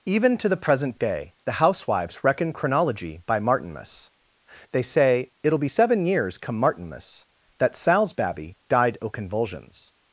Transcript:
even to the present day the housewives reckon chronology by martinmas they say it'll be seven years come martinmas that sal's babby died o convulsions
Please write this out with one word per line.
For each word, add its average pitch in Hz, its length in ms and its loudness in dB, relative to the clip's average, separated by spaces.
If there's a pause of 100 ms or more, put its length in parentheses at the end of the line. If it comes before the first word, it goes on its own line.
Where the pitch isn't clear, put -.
even 220 300 4
to 214 120 0
the 185 80 2
present 135 400 0
day 85 380 -4 (100)
the 120 160 -2
housewives 110 600 0
reckon 147 300 2
chronology 123 760 -2
by 110 120 0
martinmas 87 680 -4 (640)
they 131 100 0
say 131 500 2 (120)
it'll 156 160 2
be 143 100 -2
seven 220 400 2
years 127 320 0
come - 160 -8
martinmas 87 720 -4 (320)
that 127 160 2
sal's 185 380 2
babby 87 440 -6 (120)
died 123 340 2
o 110 80 -6
convulsions 104 800 -8 (200)